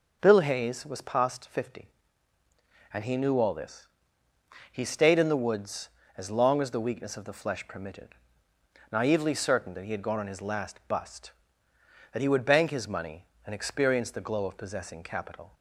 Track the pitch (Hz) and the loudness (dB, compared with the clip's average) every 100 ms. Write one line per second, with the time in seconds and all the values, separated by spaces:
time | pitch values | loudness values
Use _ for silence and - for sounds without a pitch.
0 | _ _ 190 208 147 127 120 123 151 127 | _ _ 8 8 6 -2 -4 -6 -10 -12
1 | - 135 127 - - - 123 - - _ | -2 0 0 -2 -8 -8 -8 -14 -20 _
2 | _ _ _ _ _ _ _ _ _ 104 | _ _ _ _ _ _ _ _ _ -8
3 | 113 127 139 131 107 78 - - _ _ | -4 0 2 4 2 0 -10 -14 _ _
4 | _ _ _ _ _ - - - 120 - | _ _ _ _ _ -20 -14 -8 -8 4
5 | 156 170 160 147 117 107 101 - - _ | 6 6 4 2 0 -2 -6 -14 -14 _
6 | _ - 95 110 127 143 135 120 113 117 | _ -14 -6 2 4 4 0 -2 -4 -6
7 | 104 - 104 98 104 92 - 95 98 92 | -10 -12 -12 -8 -6 -6 -10 -12 -12 -14
8 | - - _ _ _ _ _ _ - 110 | -20 -20 _ _ _ _ _ _ -6 0
9 | 127 160 156 139 - 123 - 87 98 107 | 4 4 2 -2 2 2 0 -10 -6 -4
10 | 104 110 101 95 101 104 95 - _ 98 | -4 -4 -6 -8 -6 -6 -8 -14 _ -4
11 | - - - _ _ _ _ _ _ - | -4 -20 -20 _ _ _ _ _ _ -20
12 | - 113 139 139 120 147 165 139 101 92 | -10 -2 2 2 6 4 4 -2 -4 -6
13 | 82 80 _ _ - 104 - - 135 127 | -6 -12 _ _ -10 -8 -6 0 2 2
14 | 117 110 92 107 95 - 98 101 87 82 | -2 -8 -4 -4 -4 -6 -10 -10 -10 -16
15 | 87 92 - - 82 _ | -8 -8 -8 -18 -20 _